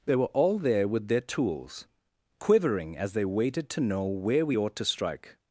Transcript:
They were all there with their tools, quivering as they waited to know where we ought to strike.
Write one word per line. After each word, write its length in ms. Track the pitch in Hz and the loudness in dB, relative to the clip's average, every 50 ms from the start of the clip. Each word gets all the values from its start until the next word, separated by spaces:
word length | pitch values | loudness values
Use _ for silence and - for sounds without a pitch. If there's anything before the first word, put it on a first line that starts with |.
| _ | _
They 100 | - 127 | 2 2
were 180 | 127 127 - - | 2 2 0 2
all 240 | 135 151 185 208 | 2 2 2 2
there 300 | 214 170 131 113 101 101 | 0 0 2 2 2 2
with 200 | 101 110 113 107 | 2 0 -2 0
their 140 | 104 117 123 | 0 0 0
tools, 680 | 123 - - - 131 98 80 69 64 65 - - - _ _ _ _ _ _ _ _ _ _ _ | 0 -2 -2 0 0 0 0 -4 -8 -14 -16 -18 -18 _ _ _ _ _ _ _ _ _ _ _
quivering 580 | - - 208 220 180 143 107 92 82 80 80 | 2 4 4 4 4 2 0 0 -4 -6 -6
as 160 | 71 98 101 92 | -4 -4 -2 0
they 120 | 107 101 | -2 0
waited 440 | 95 95 107 113 131 127 165 151 _ | 0 0 0 0 0 -2 -4 -6 _
to 120 | - - | -2 0
know 240 | 135 107 95 98 95 | 0 0 2 0 0
where 400 | 95 98 95 92 107 123 156 165 | -2 -2 -2 -2 0 2 2 2
we 120 | 151 131 | 2 0
ought 220 | 107 104 104 - | 0 0 -2 -4
to 100 | - 110 | -4 -4
strike. 520 | - - - 98 85 73 - - - - _ _ _ | -4 -2 -2 -4 -4 -4 -6 -12 -20 -20 _ _ _